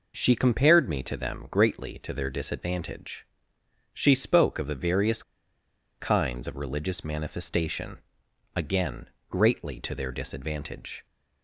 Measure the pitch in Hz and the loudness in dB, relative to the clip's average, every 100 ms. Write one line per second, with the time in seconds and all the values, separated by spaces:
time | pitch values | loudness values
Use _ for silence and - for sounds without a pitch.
0 | _ - - 120 127 113 143 170 117 69 | _ -2 2 4 4 4 6 6 4 -4
1 | - 64 60 53 57 98 113 - 62 - | -2 -4 -4 -6 -2 4 4 2 -8 -8
2 | - 69 67 71 69 - 87 90 - - | -6 -4 -2 -2 -2 -2 -2 -4 -4 -10
3 | - - _ _ _ _ _ _ _ - | -10 -14 _ _ _ _ _ _ _ 0
4 | 143 131 - 175 123 - 71 71 85 92 | 4 4 4 4 4 0 -4 -2 2 2
5 | 107 113 - _ _ _ _ _ _ _ | 2 0 -4 _ _ _ _ _ _ _
6 | - 104 71 62 65 67 69 73 78 87 | 2 2 2 -2 -6 -6 -4 -2 -2 -2
7 | 78 76 76 87 - 87 80 - 52 - | -2 -4 -4 -4 -2 0 0 -4 -8 -12
8 | _ _ _ _ _ 95 73 92 82 57 | _ _ _ _ _ -6 0 0 0 -4
9 | - _ _ 90 110 - 76 60 - 67 | -14 _ _ 2 4 2 -6 -6 -6 -4
10 | 65 62 - 71 69 76 73 67 - - | -4 -4 -6 -6 -4 -6 -6 -10 -12 -14
11 | _ _ _ _ | _ _ _ _